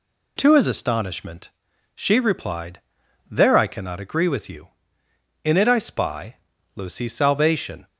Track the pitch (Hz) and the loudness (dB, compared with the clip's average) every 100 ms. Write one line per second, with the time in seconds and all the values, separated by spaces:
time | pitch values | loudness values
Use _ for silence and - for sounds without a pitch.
0 | _ _ _ - 285 302 151 110 - 117 | _ _ _ 0 4 6 4 -2 -2 -2
1 | 98 - 85 85 - _ _ _ _ - | -2 -8 -10 -14 -18 _ _ _ _ -10
2 | - 233 233 185 104 85 85 87 _ _ | 0 2 2 -2 -4 -6 -8 -14 _ _
3 | _ _ _ 107 226 247 107 - 92 90 | _ _ _ 2 4 6 2 -4 -8 -8
4 | 101 160 175 127 - 82 78 _ _ _ | -4 -2 0 -2 -6 -16 -16 _ _ _
5 | _ _ _ _ 151 170 220 240 - - | _ _ _ _ 0 2 4 2 -2 -4
6 | 85 76 95 - _ _ _ - 92 - | -4 -4 -12 -16 _ _ _ -10 -8 -6
7 | 120 - 143 139 156 160 - 78 - | -6 0 0 4 2 0 -6 -12 -16